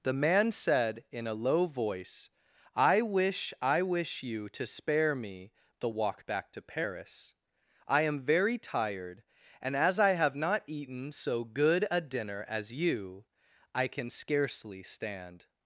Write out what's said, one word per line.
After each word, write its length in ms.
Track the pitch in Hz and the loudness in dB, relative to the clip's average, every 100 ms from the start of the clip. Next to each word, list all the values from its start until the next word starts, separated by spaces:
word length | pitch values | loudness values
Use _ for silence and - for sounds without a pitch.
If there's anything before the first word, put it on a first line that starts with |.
The 100 | 135 | -2
man 380 | 135 147 190 226 | 2 4 4 4
said, 520 | 220 - 139 113 113 _ | 2 4 4 2 -2 _
in 160 | 120 117 | -6 -4
a 80 | |
low 320 | 110 123 165 180 | 0 2 4 2
voice: 640 | 131 110 92 92 - - _ _ _ - | 0 -2 -2 -6 -10 -12 _ _ _ -8
"I 280 | - 139 202 | 4 6 6
wish, 500 | 233 190 190 190 - - | 4 2 2 0 -6 -2
I 220 | 127 156 | 2 2
wish 400 | 185 175 160 - | 2 0 -2 -6
you 260 | 127 110 104 | -4 -6 -6
to 160 | - | -6
spare 480 | 123 - - 151 156 | -4 -2 0 2 2
me 380 | 135 107 95 95 _ _ _ | 0 -6 -10 -16 _ _ _
the 100 | 120 | -4
walk 360 | 110 107 - | 0 -2 -2
back 300 | - 101 - | -4 -4 -4
to 80 | - | -14
Paris. 760 | - - 113 90 95 - - _ _ _ _ _ | -8 -4 -4 -6 -8 -8 -8 _ _ _ _ _
I 180 | - 143 | 0 2
am 180 | 156 147 | 2 0
very 360 | 127 165 208 240 | 2 4 4 -2
tired, 680 | - 131 110 98 90 92 _ _ - - | -2 -2 -2 -4 -8 -12 _ _ -20 -10
and 140 | 131 | -4
as 240 | 139 165 185 | 2 2 4
I 120 | 202 | 4
have 260 | 180 151 135 | 4 2 2
not 260 | 160 208 - | -2 -2 -4
eaten 440 | 151 131 127 139 | -8 -8 -8 -4
so 320 | 147 147 120 | -2 0 -2
good 460 | 117 113 151 175 202 | -2 2 4 4 2
a 100 | 180 | -2
dinner 460 | 151 127 104 101 - | -2 -4 -4 -6 -4
as 240 | 110 104 | -6 -6
you, 540 | 127 170 120 95 95 _ _ _ _ _ | -2 0 0 -4 -12 _ _ _ _ _
I 140 | 131 131 | -2 -2
can 240 | - 120 | -2 -4
scarcely 720 | - - 147 139 - 110 95 | -4 0 0 2 -2 -8 -12
stand." 640 | 92 - 107 98 90 87 - _ | -10 -8 -8 -8 -12 -16 -20 _